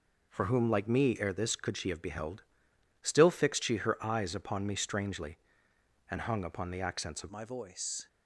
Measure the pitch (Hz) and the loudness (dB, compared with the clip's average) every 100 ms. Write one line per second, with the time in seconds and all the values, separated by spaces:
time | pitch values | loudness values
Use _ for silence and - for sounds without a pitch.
0 | _ _ _ - 98 127 117 104 104 123 | _ _ _ -4 2 2 4 2 4 4
1 | 139 104 101 92 117 - - 101 95 85 | 4 2 -2 0 -2 -2 -4 -2 -4 -4
2 | 87 76 78 95 _ _ _ _ _ _ | -6 -6 -6 -8 _ _ _ _ _ _
3 | - 147 170 - 143 - - 107 110 107 | 2 8 8 8 0 0 0 0 0 -2
4 | 110 113 92 95 - 98 101 98 - 104 | -2 -2 -2 -4 -4 -4 -2 -2 -2 -2
5 | 101 92 76 - _ _ _ _ _ _ | -2 -4 -8 -10 _ _ _ _ _ _
6 | _ 92 113 110 87 - 87 92 90 - | _ -6 -2 -2 -2 -6 -6 -2 -4 -4
7 | 90 - 101 101 113 127 101 - - - | -6 -8 -10 -12 -10 -10 -10 -8 -8 -8
8 | - _ | -12 _